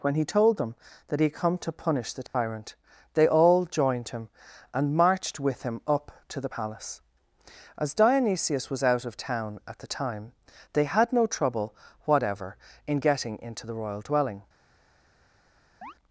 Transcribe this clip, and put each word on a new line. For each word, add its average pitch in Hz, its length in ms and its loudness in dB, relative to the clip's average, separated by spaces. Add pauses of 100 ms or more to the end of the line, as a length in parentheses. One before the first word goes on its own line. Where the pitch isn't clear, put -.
When 143 140 0
he 156 100 2
told 214 320 4
them 117 180 -4 (320)
that 147 120 -2
he 156 60 6
had 147 80 0
come 175 260 0
to - 120 -6
punish 143 420 -2
the 127 100 -10
tyrant, 113 520 -4 (380)
they 156 140 6
all 175 380 6
joined 131 440 0
him, 113 200 -8 (440)
and 143 220 0
marched 180 440 2
with 135 220 -2
him 117 240 -6
up 147 260 -2 (180)
to 135 120 -8
the 127 80 -6
palace. - 540 -8 (760)
As 147 160 -4
Dionysius 214 760 2
was 135 140 -2
out 123 200 2
of 123 140 -8
town 110 500 -6
at 117 120 -14
the - 80 -16
time, 113 440 -6 (420)
they 147 120 2
had 214 260 2
no 240 160 2
trouble 120 480 -2 (300)
whatever 104 500 0 (320)
in 147 120 0
getting 135 420 0
into 117 280 -12
the 113 80 -8
royal 107 260 -6
dwelling. 127 420 -2 (1700)